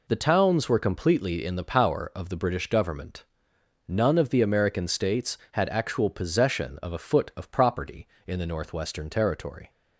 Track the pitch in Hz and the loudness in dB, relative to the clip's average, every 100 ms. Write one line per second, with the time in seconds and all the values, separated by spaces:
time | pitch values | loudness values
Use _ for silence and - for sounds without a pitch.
0 | _ 110 - 175 196 170 - 113 101 95 | _ 0 2 4 6 4 2 2 2 0
1 | 160 98 95 85 90 90 85 131 107 71 | 2 2 0 -4 -2 -4 0 2 2 0
2 | - - 87 87 92 90 - 110 101 73 | -6 -8 -6 -2 -2 -2 0 0 0 -6
3 | - - _ _ _ _ _ _ - 92 | -12 -18 _ _ _ _ _ _ -4 2
4 | 123 165 139 131 104 104 104 98 87 - | 4 4 4 2 4 4 2 0 -4 -2
5 | 95 113 - - - - 95 110 - - | 0 0 -2 -8 -6 -2 -2 -2 -4 0
6 | 104 - 87 101 135 - 67 69 87 85 | -2 -2 -2 2 2 2 -6 -6 -8 -8
7 | - 147 - - - - 123 - 71 - | 0 0 0 -10 -6 2 2 2 -10 -12
8 | - _ - 92 85 80 78 82 78 - | -20 _ -6 -4 -2 -4 -4 -6 -6 -6
9 | 76 113 107 76 71 62 - _ _ | -4 0 0 -2 -8 -12 -20 _ _